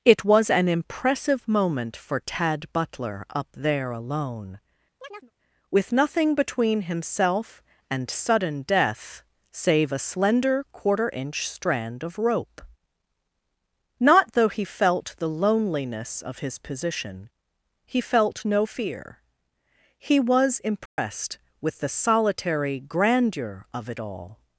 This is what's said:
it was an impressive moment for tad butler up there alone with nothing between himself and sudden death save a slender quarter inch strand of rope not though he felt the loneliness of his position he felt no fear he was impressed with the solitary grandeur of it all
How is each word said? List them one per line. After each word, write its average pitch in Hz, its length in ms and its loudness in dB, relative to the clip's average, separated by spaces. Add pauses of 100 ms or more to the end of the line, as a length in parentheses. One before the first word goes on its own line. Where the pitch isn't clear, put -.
it 220 220 8
was 214 240 6
an 180 180 4
impressive 254 800 0
moment 165 480 0
for - 240 -6
tad 156 540 -2
butler 113 640 -4
up 143 200 -4
there 135 360 -2
alone 117 680 -6 (1120)
with 196 240 0
nothing 302 420 2
between 226 460 0
himself 180 840 -2 (260)
and 131 200 -4
sudden 165 540 -2
death 156 600 -2 (260)
save 156 440 2
a - 140 -4
slender 247 680 2
quarter 202 380 0
inch 135 360 -6
strand 123 560 -4
of 170 160 -8
rope 226 420 -2 (1400)
not 311 360 6
though 226 160 4
he 202 160 -4
felt - 540 0
the 160 100 -2
loneliness 156 920 -2
of - 180 -10
his 139 200 -6
position 113 680 -8 (560)
he 247 160 -2
felt 214 420 0
no 208 220 2
fear - 580 -8 (800)
he 285 200 2
was 254 420 4
impressed - 760 -6 (240)
with 156 180 -4
the 143 80 -4
solitary 165 920 0
grandeur 165 920 0
of 120 160 -8
it 120 120 -8
all 98 400 -10 (180)